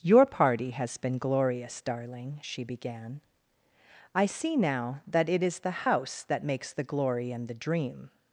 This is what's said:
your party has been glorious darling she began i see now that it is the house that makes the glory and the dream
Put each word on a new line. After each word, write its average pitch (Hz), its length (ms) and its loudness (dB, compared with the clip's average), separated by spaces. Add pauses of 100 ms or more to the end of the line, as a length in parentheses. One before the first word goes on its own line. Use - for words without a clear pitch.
your 226 220 10
party 127 460 2
has 123 260 -6
been 127 220 -2
glorious 131 600 0
darling 123 640 -8
she - 220 -10
began 120 580 -8 (960)
i 190 100 4
see 320 320 -2
now 135 480 0
that 165 240 2
it 180 140 2
is 180 160 -2
the - 260 -6
house 131 400 0
that 139 180 -2
makes 143 300 -4
the 143 140 -6
glory 123 480 -2
and 120 160 -6
the 120 60 -8
dream 139 540 -4 (240)